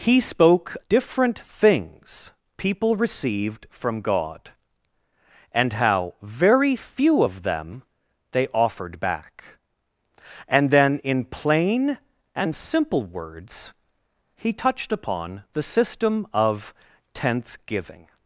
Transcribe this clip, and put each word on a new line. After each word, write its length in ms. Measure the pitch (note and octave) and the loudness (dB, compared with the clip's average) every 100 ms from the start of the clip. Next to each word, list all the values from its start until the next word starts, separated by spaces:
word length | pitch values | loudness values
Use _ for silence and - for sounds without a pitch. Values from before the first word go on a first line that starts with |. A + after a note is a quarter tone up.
He 180 | A3+ B3+ | 4 2
spoke 560 | - - E3 F3 - - _ | 2 4 6 6 0 -14 _
different 480 | A#3+ - - B3+ - | 0 0 -2 0 -2
things 920 | - - G#3+ D3 E2 - - - - _ _ - | -16 4 4 4 -2 -16 -20 -20 -20 _ _ -6
people 360 | F#3+ G3+ A3+ | -4 -2 -2
received 720 | G#3 A3+ - C3+ G2+ G#2 A2 - | 0 -2 -2 -4 -2 -4 -8 -20
from 320 | - B2 A2 | -6 -4 -2
God, 480 | G#2 F#2+ D#2+ D#2 - _ _ _ _ _ _ _ _ _ _ | 0 0 -2 -10 -20 _ _ _ _ _ _ _ _ _ _
and 220 | A#2 B2 | 0 0
how 440 | G#2+ A#2 F#2+ F2+ - | 2 2 2 -2 -10
very 560 | G#2 A2+ F#3 C4 C#4 B3+ | -16 2 4 4 2 -2
few 480 | - - D4+ D4+ | -8 0 2 4
of 220 | A#2+ F#2 | 2 0
them 400 | F#2 D#2+ D#2 A#2 _ _ _ _ _ | -4 -4 -8 -16 _ _ _ _ _
they 160 | B2+ B2+ | -4 -2
offered 500 | A2+ A2+ - F2 E2+ | 0 0 -2 -12 -4
back, 460 | F#2+ D#2+ - - - - _ _ _ _ _ _ - - - | -4 -4 -10 -20 -20 -20 _ _ _ _ _ _ -20 -20 0
and 240 | C#3 C#3+ | 2 6
then 260 | C#3+ C#3 C#3+ | 6 4 0
in 220 | C3+ C3 A#2+ | -2 -2 -2
plain 760 | - D3 D#3 F3+ A#3+ C#4 C4+ _ _ _ | -4 0 2 2 0 -2 -4 _ _ _
and 220 | - D#3+ - | -6 -4 -4
simple 480 | - D#4+ D#4 D#3 | -4 -2 0 -2
words 720 | F#2+ F2 D#2+ E2 G2+ - - _ _ _ _ _ _ | -2 -10 -10 -14 -14 -14 -16 _ _ _ _ _ _
he 180 | _ A3+ | _ -6
touched 400 | A3 C4 C4 - | 0 -2 -2 -6
upon 520 | G#3+ - F2+ E2+ G2 - | -6 -4 -6 -6 -10 -8
the 100 | D3+ | -6
system 640 | - - A#3+ - A3 A3 G3+ | -2 0 0 0 -2 -2 -2
of 400 | G#2 A2 G#2 - _ _ _ _ | 2 2 2 -8 _ _ _ _
tenth 440 | - C3+ A#2+ - - - | -4 -2 -2 -6 -20 -6
giving. 400 | G#2 - E2+ E2 _ | -6 -6 -20 -20 _